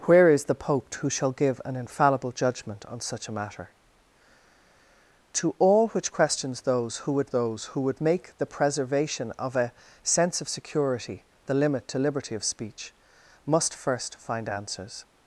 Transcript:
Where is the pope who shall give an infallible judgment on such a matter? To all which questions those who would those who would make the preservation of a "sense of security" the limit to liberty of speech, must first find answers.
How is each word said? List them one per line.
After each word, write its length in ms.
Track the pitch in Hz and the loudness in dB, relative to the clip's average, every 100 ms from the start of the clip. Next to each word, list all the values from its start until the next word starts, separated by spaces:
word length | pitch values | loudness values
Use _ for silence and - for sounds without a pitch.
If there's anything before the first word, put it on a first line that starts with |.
Where 240 | - 175 175 | 8 8 10
is 160 | 143 | 6
the 100 | - | 2
pope 400 | 135 - 139 - | -4 0 -2 -2
who 160 | - 143 | -6 -4
shall 200 | - 135 | -2 -2
give 300 | 127 139 123 | 0 0 0
an 120 | - | -6
infallible 560 | 131 120 - 143 135 127 | -8 -10 2 2 4 -4
judgment 540 | - 127 120 - 104 - | 0 -2 -2 -12 -14 -12
on 140 | 120 | -10
such 260 | - 117 - | -8 -8 -8
a 40 | |
matter? 380 | 107 104 - 90 _ _ _ _ _ _ _ _ _ _ _ _ _ _ _ _ | -8 -8 -10 -18 _ _ _ _ _ _ _ _ _ _ _ _ _ _ _ _
To 220 | - 165 - | -2 -2 4
all 300 | 190 208 226 | 6 6 4
which 220 | 190 - | -2 -6
questions 520 | - 156 - 139 123 | 2 2 2 -4 -4
those 380 | - 127 117 - | 0 0 0 -6
who 120 | - | -2
would 220 | 139 135 | -2 0
those 400 | 127 120 110 - | 0 0 -4 -6
who 120 | 143 | -2
would 240 | 135 131 | -2 0
make 340 | 156 180 - _ | 0 0 -4 _
the 100 | 143 | -8
preservation 880 | - 147 143 127 139 151 - 117 - | 0 0 0 0 0 0 -4 -6 -6
of 180 | 127 127 | -2 0
a 160 | 120 - - - | 0 -4 -20 -10
"sense 380 | - - 175 - | -2 2 2 -2
of 60 | 147 | -6
security" 760 | - - 156 139 123 - 101 _ _ - | -10 -4 0 0 -2 -6 -12 _ _ -2
the 80 | |
limit 340 | 139 147 131 - | 2 2 0 -4
to 100 | 131 | -2
liberty 360 | 143 143 - | 0 -2 -6
of 100 | 107 | -6
speech, 500 | - - 107 - - _ _ _ - - - | -6 -6 -12 -12 -18 _ _ _ -20 -14 0
must 280 | 160 - | 0 0
first 420 | - - 123 - - | -4 -2 -2 -6 -12
find 340 | - 117 110 | -8 -6 -4
answers. 560 | 101 104 - 98 - - _ | -6 -6 -12 -12 -16 -20 _